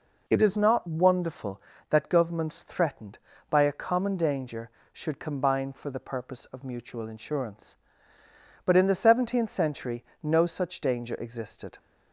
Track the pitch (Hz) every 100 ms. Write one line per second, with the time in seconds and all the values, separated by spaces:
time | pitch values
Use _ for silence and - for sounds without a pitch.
0 | _ _ _ 151 208 208 208 233 170 160
1 | 185 180 170 - 104 95 - - _ 151
2 | - 175 170 170 160 - - - 165 -
3 | 104 - _ - _ 147 147 - - 180
4 | 196 190 160 139 127 113 117 _ _ -
5 | - 139 - 143 139 135 135 135 147 127
6 | - 131 - 123 - 131 131 123 - 117
7 | 110 110 - 147 117 101 - - _ _
8 | _ _ _ - - - - 180 190 185
9 | 226 226 240 247 226 - 156 143 127 120
10 | _ _ 151 160 170 - 180 - 139 123
11 | 117 - 117 117 110 - 95 - _ _
12 | _